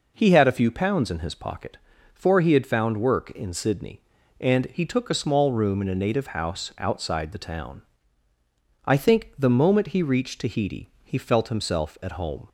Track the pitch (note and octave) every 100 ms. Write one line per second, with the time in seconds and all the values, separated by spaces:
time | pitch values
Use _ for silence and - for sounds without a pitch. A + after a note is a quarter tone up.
0 | _ - A3 E3+ C3 - A#2 - F#3+ G3
1 | A2+ E2+ D#2+ - - - - - _ _
2 | _ _ F3+ F#3+ E3 C#3+ A#2 A#2 A2+ G#2+
3 | B2 G2 - - G2 F2 A2 F#2+ G#1 -
4 | _ _ _ _ B2+ B2+ B2+ - E3+ B3
5 | - D#3+ D#3 C#3+ C#3+ A#2 G#2 G2 F#2+ F#2
6 | G2+ A2+ C3+ - E2 - - - G2 -
7 | - D#2+ D#2 - - E2 B1 C#2 _ _
8 | _ _ _ _ _ _ _ _ - C#3+
9 | - A3+ - - C3 B2 E3 G#3 G#3 F#3
10 | D3+ B2+ C3 - B2 A#2 G2 - - _
11 | _ C3+ - A#2 - A2 - E2+ D2+ -
12 | F#2 E2+ E2 C2 -